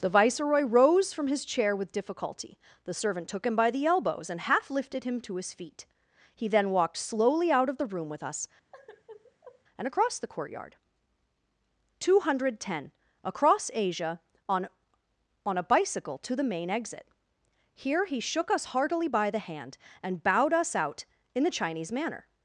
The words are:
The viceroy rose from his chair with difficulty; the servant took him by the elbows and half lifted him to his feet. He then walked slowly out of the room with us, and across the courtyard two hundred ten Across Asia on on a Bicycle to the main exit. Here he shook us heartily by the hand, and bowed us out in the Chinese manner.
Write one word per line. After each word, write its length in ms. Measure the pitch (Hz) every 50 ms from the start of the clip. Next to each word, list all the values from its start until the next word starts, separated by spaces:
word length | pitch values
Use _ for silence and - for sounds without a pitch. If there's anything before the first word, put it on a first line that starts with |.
The 80 | - 185
viceroy 540 | 175 208 208 254 - - 294 294 294 285 294
rose 500 | 233 220 240 262 294 339 381 381 - -
from 140 | - 294
his 180 | 269 285 285 -
chair 300 | - - 262 214 208 202
with 160 | 190 196 -
difficulty; 640 | - 208 190 - 190 - 180 147 - - - - - _ _ - - _ _
the 80 | - 175
servant 340 | - - 208 185 180 165
took 180 | - 208 190 -
him 100 | 247 226
by 140 | 214 226 233
the 160 | 233 269 285
elbows 460 | 320 349 370 233 175 156 - 160 170
and 100 | 175 170
half 300 | 165 196 277 403 - -
lifted 320 | 269 277 - - - 262 -
him 180 | 254 247 240
to 140 | - - 185
his 180 | 180 185 - -
feet. 320 | - 180 151 _ - - _ _ _ _ _ _ _ - _ _
He 140 | - 233
then 240 | 208 202 208 196 196
walked 260 | 190 185 165 165 -
slowly 540 | - - - 240 214 220 247 294 330 359 339
out 180 | 294 254 262 254
of 80 | 269
the 80 | - 294
room 240 | 214 196 180 160 151
with 140 | 151 151
us, 260 | 156 135 156 - - _ _ _ _ _ - 539 - - - _ _ - 440 - _ 494 _ _ _ 508 - _ _ _ _
and 80 | - 208
across 320 | 269 - 359 440 480 -
the 160 | - - - -
courtyard 440 | 180 147 - - 117 - - - _ _ _ _ _ _ _ _ _ _ _ _ _ _ _ _ _ _ _ _ _ _ _ _ _
two 220 | - 349 381 403
hundred 380 | - 320 277 254 262 269 226 -
ten 300 | - 196 175 147 131 147 _ _ _ _ _ _ -
Across 460 | 190 - - 277 302 381 415 - - 262
Asia 440 | 226 202 190 165 - 170 160 170 - _ _ _ _ _ -
on 180 | 196 185 180 - _ _ _ _ _ _ _ _ _ _ _ _ _ _ _
on 120 | 208 190
a 60 | 180 175
Bicycle 540 | _ 240 330 392 - - 190 - 160 135
to 180 | - - - 254
the 140 | 233 294 247
main 220 | 190 165 170 175
exit. 340 | 196 240 226 - - - - _ _ _ _ _ _ _ _ _ _ _ _ _ _
Here 300 | - - 269 285 349 403
he 140 | 370 285 233
shook 300 | - - - 311 339 -
us 240 | 370 339 - - -
heartily 340 | 254 277 302 339 330 339
by 220 | 311 233 214 208 208
the 160 | 202 214 -
hand, 320 | - 160 151 127 - - _ - - - -
and 220 | - 190 185 165 _
bowed 300 | 196 185 220 262 311 330
us 200 | 330 339 - -
out 320 | 196 156 143 - - - _ _ _ _ _ _
in 80 | 254 285
the 120 | - -
Chinese 360 | - 214 165 165 160 160 165
manner. 340 | 226 262 320 - 131 - - _ _ _